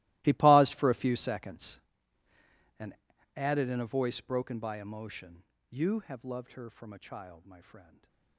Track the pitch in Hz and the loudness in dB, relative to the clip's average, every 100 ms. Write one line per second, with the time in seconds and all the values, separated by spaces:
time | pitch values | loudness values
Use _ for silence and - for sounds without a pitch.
0 | _ _ - 135 151 143 139 - 135 117 | _ _ 0 6 10 10 8 4 2 2
1 | 127 120 - 104 101 82 - - _ _ | 0 0 -2 -6 -8 -12 -14 -16 _ _
2 | _ _ _ _ _ _ _ _ 107 - | _ _ _ _ _ _ _ _ -14 -14
3 | _ _ _ - 139 147 127 123 117 135 | _ _ _ -4 -2 0 0 -2 -2 -2
4 | 123 - - 127 127 117 110 107 101 107 | -2 -4 -4 -4 -4 -6 -6 -8 -10 -10
5 | 110 - 90 85 _ _ _ 127 170 220 | -12 -14 -16 -20 _ _ _ -4 -2 -2
6 | - 127 127 123 123 - 117 - 113 101 | -8 -12 -8 -8 -10 -14 -14 -14 -16 -16
7 | - 113 92 82 95 90 - 104 82 76 | -14 -14 -14 -18 -20 -20 -20 -20 -20 -20
8 | _ _ _ | _ _ _